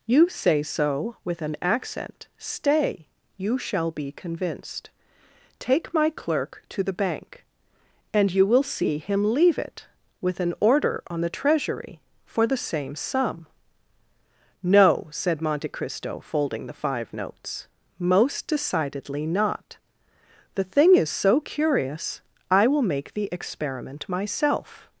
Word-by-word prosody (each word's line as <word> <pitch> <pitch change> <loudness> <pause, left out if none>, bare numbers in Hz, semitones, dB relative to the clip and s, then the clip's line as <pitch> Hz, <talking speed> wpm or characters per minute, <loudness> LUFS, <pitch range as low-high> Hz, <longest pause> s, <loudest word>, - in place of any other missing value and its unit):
"You 295 +9 +6
say 150 - +2
so 150 +7 -2
with 175 -1 -4
an 150 0 -3
accent, 215 +8 -3
stay, 290 - 0 0.3
you 205 +6 -1
shall 165 -9 -2
be 145 -3 -6
convinced; 170 +3 -6 0.7
take 270 +7 0
my 310 -2 +4
clerk 315 - -4
to 200 - -2
the 195 0 -2
bank, 200 - -4 0.7
and 200 -3 +3
you 190 0 +5
will 250 +5 +5
see 275 - -1
him 200 +6 0
leave 330 +7 +5
it - - -8 0.3
with 180 0 -2
an 175 -1 0
order 260 +8 +3
on 170 -1 -4
the 170 - 0
Treasury 290 - -1 0.2
for 225 0 +1
the 270 - 0
same 145 - -4
sum." 220 - -2 1.2
"No," 195 0 +6
said 165 +1 -1
Monte 155 -2 -2
Cristo - - -6
folding 140 -7 -3
the - - -9
five 135 -6 -4
notes, - - -7 0.3
"most 185 +9 +3
decidedly 150 - -2
not; 205 +5 -1 0.8
the 195 - +1
thing 290 - +7
is 155 - +3
so 200 +8 +4
curious, 285 - -1 0.3
I 195 +3 +6
will 285 +3 +3
make 145 -9 -2
the 210 -1 -3
experiment 145 -4 -6
myself. 205 +11 -2
190 Hz, 135 wpm, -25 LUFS, 155-255 Hz, 1.2 s, thing